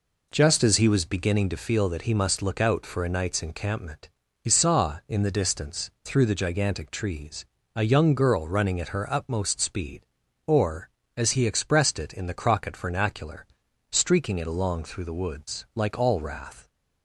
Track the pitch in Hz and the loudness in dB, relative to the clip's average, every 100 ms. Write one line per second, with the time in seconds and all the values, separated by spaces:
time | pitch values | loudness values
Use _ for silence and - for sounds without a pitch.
0 | _ _ _ - 156 156 117 98 110 104 | _ _ _ 4 4 6 4 6 4 4
1 | 85 92 107 104 95 82 - 110 98 85 | 0 -2 2 2 0 -4 -2 0 0 -2
2 | 117 110 95 - 98 - 113 92 - - | 0 0 2 0 -2 0 0 0 -4 -4
3 | 87 90 92 - 80 - 101 110 80 76 | -2 -2 -2 -4 -8 -6 -4 -4 -8 -14
4 | - _ _ _ 117 - 170 160 82 78 | -20 _ _ _ 0 2 4 4 2 -4
5 | - 104 101 98 92 - 78 - - _ | -4 0 0 0 -2 -4 -8 -8 -12 _
6 | - 139 117 95 90 87 101 95 - - | -2 2 2 2 -2 0 -2 -2 -8 -6
7 | 104 78 73 - - _ _ 110 110 139 | -6 -6 -10 -14 -16 _ _ -2 4 6
8 | 160 131 135 98 78 98 101 90 82 95 | 6 4 4 2 0 0 2 0 -4 -6
9 | 104 143 - 117 101 - - 104 73 - | -4 -4 -2 -4 -2 -2 -4 -4 -8 -10
10 | _ _ _ _ - 151 90 80 - _ | _ _ _ _ 2 4 4 -2 -14 _
11 | _ - 117 131 113 - - 151 151 - | _ -2 0 2 0 0 2 2 2 -2
12 | - - 90 - 117 110 - - 90 90 | -10 -6 -8 -2 0 0 -2 -6 -4 0
13 | 104 - 78 73 - _ _ _ _ - | -2 -2 -12 -14 -20 _ _ _ _ -2
14 | - 180 - 92 82 85 92 85 80 - | 2 2 2 -4 -2 -2 0 -2 -6 -8
15 | 85 82 90 73 - - - - 107 - | -6 -4 -4 -6 -12 -12 -10 -4 -4 0
16 | 123 95 76 - 67 - _ _ _ _ | 0 0 -4 -10 -14 -18 _ _ _ _